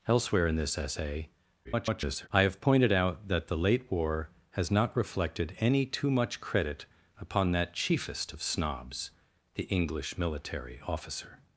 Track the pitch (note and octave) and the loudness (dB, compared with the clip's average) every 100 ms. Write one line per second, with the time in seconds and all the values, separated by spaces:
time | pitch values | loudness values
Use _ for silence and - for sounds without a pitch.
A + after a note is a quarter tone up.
0 | - A#2 - G2 E2+ D#2+ D2 - D2 - | 4 2 4 4 4 2 0 -2 -4 -4
1 | D2+ D2 D#2 _ _ _ - A#2 - A2 | -4 -4 -8 _ _ _ -4 -2 -2 -2
2 | C#2+ - - G2 G2 - - C3+ A#2+ F#2+ | -4 -6 0 4 4 2 4 6 6 4
3 | F#2 F2+ G2+ F2 - E2 F#2 B2 - F2 | 2 -2 -2 -2 0 2 4 2 0 -2
4 | D#2+ D#2 D#2+ - _ - E2+ G2+ A#2 - | 0 -2 -4 -14 _ -4 2 2 2 -2
5 | G#2+ - E2 - D#2+ - A2+ C#3 C3+ - | -2 -2 -2 -2 -6 0 2 2 0 -2
6 | C#3+ B2+ A#2 - - G#2 D2+ D2 - _ | 0 2 0 -4 -2 0 0 -6 -12 _
7 | _ - - G2+ F#2 F2 F2 - - E3 | _ -16 -2 0 2 2 0 -4 -2 -2
8 | - - - - - - D#2 C2 B1 - | -2 -8 -10 -8 -4 -2 -2 -2 -8 -12
9 | - _ _ _ _ - - F#2+ D#2+ D#2 | -12 _ _ _ _ -10 -2 0 0 -4
10 | D2 - E2+ D2+ - D2 B1+ B1 - E2 | -6 -4 -4 -4 -6 -8 -8 -10 -6 -6
11 | - - - - _ | -6 -12 -12 -20 _